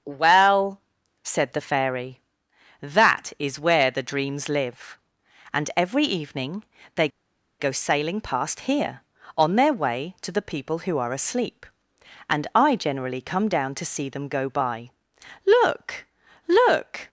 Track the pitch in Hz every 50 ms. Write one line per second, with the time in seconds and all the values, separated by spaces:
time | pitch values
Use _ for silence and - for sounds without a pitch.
0 | _ 147 143 135 156 165 180 190 196 196 202 196 196 196 196 _ _ _ _ _
1 | _ _ _ _ _ - - 165 147 131 - 147 - - 147 135 135 131 127 127
2 | 123 131 127 _ _ _ _ _ _ _ _ _ _ _ _ _ - 143 143 202
3 | 226 190 - - - - - _ 147 139 127 143 147 170 170 160 135 131 127 135
4 | 131 - - 139 139 139 139 143 135 - 147 143 135 123 - - - - - _
5 | _ _ _ _ _ _ _ _ - - - 151 151 - - 175 175 180 220 285
6 | 302 - 202 170 147 - - 139 127 135 175 208 - _ _ _ - - _ -
7 | 160 147 _ _ _ _ _ _ _ _ _ _ - 139 131 - - - 151 147
8 | 147 160 185 214 - - 139 123 139 - - - - - 269 294 202 - - -
9 | _ _ _ _ - - - - 156 156 190 233 269 311 277 190 151 127 117 127
10 | 143 175 - _ - - 175 208 - - - 147 127 - 160 170 - 196 165 139
11 | 120 120 127 135 - - - 247 233 - _ _ - - _ _ _ _ _ _
12 | _ - - - - - 156 151 147 - _ 220 262 302 254 - - 151 135 135
13 | 127 127 127 131 131 - 180 185 214 214 185 151 135 135 139 - 170 - - -
14 | 143 135 - 139 143 135 147 135 135 135 _ 143 135 123 117 113 117 123 _ _
15 | _ _ _ _ - - - - _ 392 427 494 453 - - - _ - - -
16 | - _ _ _ _ _ - _ _ - 339 427 508 - 190 123 - _ - -
17 | - -